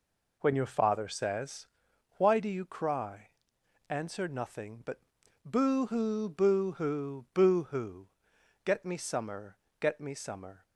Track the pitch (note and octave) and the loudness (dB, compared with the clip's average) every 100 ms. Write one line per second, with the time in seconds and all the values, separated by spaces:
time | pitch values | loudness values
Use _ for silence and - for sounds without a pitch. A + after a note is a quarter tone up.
0 | _ _ _ _ D3+ C3+ B2+ - A2 G#2 | _ _ _ _ 2 2 0 2 2 2
1 | G#2 - G#2 G#2 C#3 - - _ _ _ | -4 -4 -4 -4 -6 -12 -18 _ _ _
2 | _ _ F#3+ A3 G#3 F#3 F3+ - D#3+ C#3+ | _ _ 4 4 0 -6 -6 -4 -2 0
3 | G#2+ G2+ - _ _ _ _ _ _ D3 | -4 -8 -20 _ _ _ _ _ _ -4
4 | E3 - F3+ C3 A#2+ - G#2 A#2 A#2+ - | -4 -4 -4 -4 -6 -8 -10 -10 -10 -10
5 | _ _ _ _ C#3+ A3+ C4+ C4+ B3 A#3 | _ _ _ _ -2 2 2 2 0 0
6 | A3 G#3+ G#3+ D#3 G3 G3 F#3+ E3+ D3+ D3 | 0 -2 -4 4 4 6 0 -2 -2 0
7 | C#3 C#3 B2 - F#3+ F3+ C#3+ C#3 A2 F2+ | -4 -8 -4 6 6 6 0 -4 -4 -10
8 | G2 _ _ _ _ _ - F#3+ F3+ F3 | -20 _ _ _ _ _ -2 0 -2 -6
9 | - C3 A2 G2+ G#2 _ _ _ D3+ - | -4 -4 -4 -10 -12 _ _ _ 0 0
10 | D3 C#3 - G2 F#2 F#2+ _ | -10 -10 -10 -10 -12 -16 _